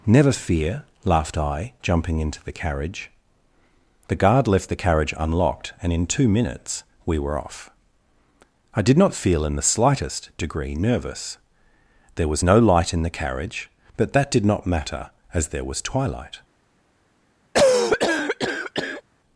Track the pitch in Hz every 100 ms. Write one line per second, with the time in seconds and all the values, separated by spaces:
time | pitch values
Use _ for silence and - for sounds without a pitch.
0 | - 123 139 117 - 82 78 139 - _
1 | 98 80 76 - 73 73 110 _ - 85
2 | 80 78 78 - - - 82 69 78 101
3 | - _ _ _ _ _ _ _ _ _
4 | - - 95 127 113 95 - - 92 78
5 | 76 - 80 82 82 - - - 90 85
6 | 87 - 127 104 107 58 - - _ _
7 | - 78 71 73 - - - _ _ _
8 | _ _ _ _ _ _ _ - 101 143
9 | 190 - 98 80 76 73 - - 123 139
10 | 71 - - - 82 80 69 73 107 110
11 | 67 - - - _ _ _ _ _ _
12 | _ - 80 76 90 107 113 87 95 85
13 | 82 - 71 65 80 - - _ _ -
14 | 107 139 139 127 101 101 - 82 - 73
15 | - _ _ 87 76 71 65 67 - 131
16 | 131 62 67 - _ _ _ _ _ _
17 | _ _ _ _ _ - 539 494 466 -
18 | - 320 294 - - - - - - -
19 | _ _ _